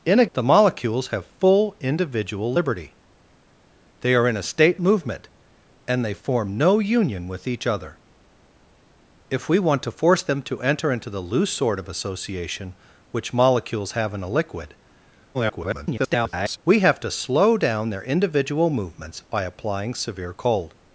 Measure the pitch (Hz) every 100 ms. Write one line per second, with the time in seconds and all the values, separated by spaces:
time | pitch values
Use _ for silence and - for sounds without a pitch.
0 | 160 214 220 - 120 175 208 - 113 117
1 | 127 101 - _ 190 196 214 - 131 160
2 | 170 117 104 104 113 139 151 95 78 _
3 | _ _ _ _ _ _ _ _ _ _
4 | 123 123 120 110 - - 160 180 180 208
5 | 127 80 - _ _ _ _ _ - 127
6 | 113 98 - 123 101 101 160 214 202 240
7 | 175 95 90 92 127 123 123 104 78 -
8 | _ _ _ _ _ _ _ _ _ _
9 | _ _ _ 131 - 180 175 139 127 -
10 | 165 180 - 139 - 123 127 151 156 123
11 | 113 101 87 120 196 - 123 95 90 80
12 | 101 95 - 95 85 - 95 - - _
13 | _ 117 - 123 127 123 - 110 98 117
14 | 107 101 90 127 170 85 76 - _ _
15 | _ _ _ 127 110 - 85 82 80 120
16 | - - 117 90 98 - - 214 180 -
17 | 107 - - 135 208 226 147 110 110 98
18 | 107 156 185 147 135 147 170 135 92 -
19 | 80 - _ 107 90 - 107 98 107 -
20 | - 98 90 90 123 107 80 _ _